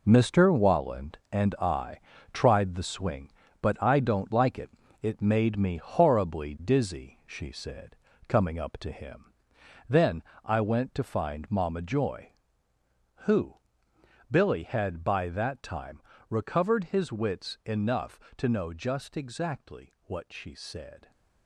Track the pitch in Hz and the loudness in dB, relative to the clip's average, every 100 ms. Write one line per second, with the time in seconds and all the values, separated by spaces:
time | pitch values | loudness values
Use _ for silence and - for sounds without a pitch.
0 | - 120 120 175 185 147 101 82 65 64 | 10 8 8 6 6 6 6 4 0 -10
1 | 69 - _ 101 101 - 90 73 64 - | -12 -14 _ 0 0 2 0 0 -4 -14
2 | _ - - - 127 104 98 90 90 - | _ -20 -14 2 4 6 2 -4 -8 -4
3 | 92 67 69 _ _ _ 104 104 110 143 | -6 -6 -14 _ _ _ 0 2 2 4
4 | 120 101 - 110 127 - - _ _ _ | 2 0 0 2 2 0 -14 _ _ _
5 | 107 107 104 110 113 104 95 85 - - | -6 0 2 4 2 2 -2 -2 -4 4
6 | 170 117 90 80 76 73 87 135 104 76 | 6 6 2 -4 -8 -8 0 2 2 -8
7 | 64 _ _ - 73 - - 80 - _ | -14 _ _ -12 -12 -10 -14 -14 -18 _
8 | _ _ - 117 87 82 73 - - - | _ _ 0 2 2 -4 -8 -8 -12 -10
9 | 69 - - _ _ _ - - - 143 | -16 -18 -20 _ _ _ -20 -20 0 2
10 | 156 85 - - - 110 107 117 131 - | 2 -2 -12 -18 -2 0 2 0 -2 -6
11 | 127 101 78 76 80 98 87 85 87 139 | -4 -4 -4 -8 -4 -2 -2 -4 -4 -2
12 | 113 58 - _ _ _ _ _ _ _ | -2 -6 -18 _ _ _ _ _ _ _
13 | _ _ - 208 95 - _ _ _ _ | _ _ 2 2 0 -10 _ _ _ _
14 | _ _ _ 147 202 95 82 113 101 82 | _ _ _ 2 2 0 -2 -2 -2 -2
15 | 85 98 90 90 120 139 - 73 67 78 | -2 0 -2 -4 -4 -6 -10 -10 -10 -18
16 | _ - _ 110 - 170 185 226 170 196 | _ -20 _ -6 -2 -2 0 -2 0 -4
17 | 175 107 110 90 - - - 107 104 123 | -4 -4 -4 -4 -10 -14 -6 -2 0 -2
18 | 64 - - - 127 113 85 85 123 139 | -6 -16 -20 -6 -2 -2 -4 -6 -6 -6
19 | - 160 131 117 165 139 - 64 67 _ | -8 -12 -10 -8 -6 -6 -12 -20 -20 _
20 | _ 90 - - - 69 - 85 73 - | _ -10 -10 -16 -16 -16 -14 -14 -14 -20
21 | _ _ _ _ | _ _ _ _